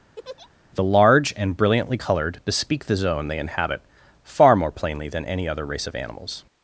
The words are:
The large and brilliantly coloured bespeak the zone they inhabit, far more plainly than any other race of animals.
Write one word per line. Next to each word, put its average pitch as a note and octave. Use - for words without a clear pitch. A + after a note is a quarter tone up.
The F#2+
large G#2
and G2
brilliantly A2+
coloured F2
bespeak -
the A2
zone E2+
they D#2
inhabit, D#2
far C3+
more E2
plainly D2+
than D#2
any F#2
other D2+
race C#2+
of -
animals. -